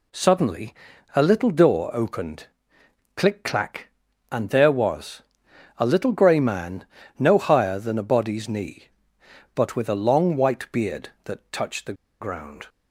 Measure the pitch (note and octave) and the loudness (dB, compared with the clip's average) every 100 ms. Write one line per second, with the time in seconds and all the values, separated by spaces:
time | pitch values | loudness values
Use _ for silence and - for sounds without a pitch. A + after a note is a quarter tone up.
0 | _ - - F#3 C3 E2 A2+ _ - - | _ 0 2 4 0 -4 -14 _ -20 -20
1 | _ - D3+ A3 B3 D#3 E3 E2+ - A#2+ | _ 0 2 2 0 4 4 4 -2 -4
2 | A2+ - E2 D#2 - _ _ _ _ _ | -6 -6 -10 -12 -20 _ _ _ _ _
3 | _ - F#3+ G3+ - G#2+ - - - _ | _ -2 -2 -2 -6 -4 -4 -10 -20 _
4 | _ _ _ B2 G2 C3+ D3 C3 G#2 D#2 | _ _ _ -8 0 4 4 4 -2 -4
5 | - - _ _ _ - - - A#2+ F3+ | -12 -20 _ _ _ -20 -20 -2 0 2
6 | C4+ G#3+ F#3+ D#3 B2+ G2 F2 F#2 - - | 0 4 4 4 0 -2 -8 -12 -16 -20
7 | - - C3+ G3 - D3 F#2+ G2 A2+ A2 | -20 0 2 2 4 2 2 -4 -4 -6
8 | G#2 B2 A2+ A2 A2 G#2 F#2+ - _ _ | 0 0 0 -6 -6 -6 -8 -12 _ _
9 | _ _ _ - _ - A#2 - A2+ G#2 | _ _ _ -20 _ -2 -2 -2 -4 -2
10 | G#2+ C#3+ F3+ C#3+ C3+ B2 - A#2+ G#2 D2+ | 2 2 2 2 0 -2 -6 -4 -4 -6
11 | - _ - G2 _ - A2 - - G2 | -14 _ -14 -14 _ -8 -8 -8 -12 -14
12 | _ _ G#2+ E2 D2+ C#2+ - _ _ | _ _ -10 -10 -14 -20 -20 _ _